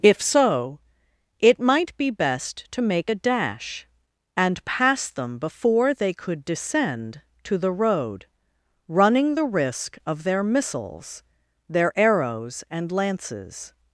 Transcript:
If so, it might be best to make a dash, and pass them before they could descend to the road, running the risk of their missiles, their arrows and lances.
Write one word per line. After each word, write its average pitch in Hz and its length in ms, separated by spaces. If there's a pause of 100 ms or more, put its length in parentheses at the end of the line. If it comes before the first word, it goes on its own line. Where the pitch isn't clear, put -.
If 208 200
so, 147 580 (600)
it 240 200
might 269 380
be 277 120
best 143 640
to - 100
make 190 300
a 226 60
dash, 202 760 (480)
and 185 280
pass 262 440
them 123 300
before 233 560
they 190 180
could 160 320
descend 147 800 (220)
to 190 140
the 185 140
road, 170 540 (600)
running 240 500
the 311 120
risk 156 600
of 156 180
their 190 180
missiles, 202 800 (480)
their 170 240
arrows 123 760
and 170 200
lances. 185 840 (180)